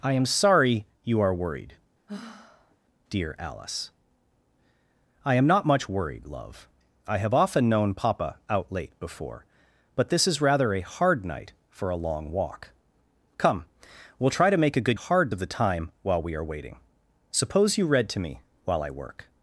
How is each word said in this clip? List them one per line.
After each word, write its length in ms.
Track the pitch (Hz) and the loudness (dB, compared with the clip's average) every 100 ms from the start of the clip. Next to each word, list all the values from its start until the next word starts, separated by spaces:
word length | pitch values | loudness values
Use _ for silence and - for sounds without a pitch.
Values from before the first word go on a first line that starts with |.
"I 100 | 135 | 0
am 120 | 131 | 0
sorry 600 | 127 - 202 180 131 113 - _ | 2 4 6 6 6 2 -2 _
you 180 | - 113 | -2 2
are 120 | 98 | 2
worried, 420 | 90 87 67 - - _ _ _ 202 226 - - _ _ _ _ _ _ | 0 -4 -6 -12 -20 _ _ _ -14 -14 -20 -20 _ _ _ _ _ _
dear 240 | 101 78 - | -4 -4 -6
Alice." 520 | 82 52 - - - _ _ _ _ _ _ _ _ _ _ _ _ _ | -10 -10 -12 -12 -12 _ _ _ _ _ _ _ _ _ _ _ _ _
"I 120 | 143 127 | 0 4
am 120 | 139 | 6
not 180 | 196 151 | 4 4
much 220 | 139 - | 0 0
worried, 400 | 98 80 58 71 | -4 -4 -8 -12
love. 400 | 65 53 - - _ _ _ - | -14 -14 -18 -20 _ _ _ -4
I 100 | 101 | -2
have 160 | 107 | 2
often 360 | 131 190 151 117 | 2 2 2 4
known 240 | 110 104 | 4 2
Papa 440 | 95 117 104 76 - - | 0 -2 -2 -6 -8 -4
out 220 | 104 - | -4 -2
late 260 | 95 73 _ | -8 -8 _
before, 460 | 85 - 67 57 _ _ _ _ _ - | -14 -10 -12 -12 _ _ _ _ _ -4
but 140 | 123 | 0
this 180 | 170 190 | 2 0
is 140 | 147 | 2
rather 320 | 143 143 123 | 2 2 2
a 140 | 98 90 | 0 -4
hard 360 | - 180 147 | 0 2 2
night 300 | 90 64 - _ _ | -2 -8 -12 _ _
for 200 | - 95 | -6 -4
a 120 | 87 | -2
long 280 | 82 78 78 | -4 -4 -4
walk. 420 | 90 80 - - _ _ _ _ _ _ - | -4 -4 -8 -20 _ _ _ _ _ _ 0
Come, 280 | 175 98 82 _ - - - _ | 0 0 -8 _ -20 -20 -20 _
we'll 100 | 131 | -2
try 200 | - 180 | 4 4
to 80 | 185 | 4
make 180 | 151 139 | 2 2
a 120 | 113 | 0
good 120 | 110 | -2
hard 360 | - 185 147 | 2 2 2
of 80 | 98 | -2
the 60 | 90 | -6
time 460 | - 107 87 78 _ | -2 0 0 -6 _
while 200 | 98 85 | -2 0
we 120 | 82 | 0
are 100 | 78 | -6
waiting. 360 | 80 76 64 - _ _ _ _ _ | -6 -8 -12 -16 _ _ _ _ _
Suppose 440 | - - 196 208 208 | -6 -2 2 2 2
you 100 | 170 | 2
read 220 | 135 107 | 2 2
to 100 | 104 | -4
me 200 | 85 64 _ _ | -6 -8 _ _
while 180 | - 85 | -2 -2
I 80 | 73 | -2
work." 380 | 69 67 - - _ | -8 -14 -16 -20 _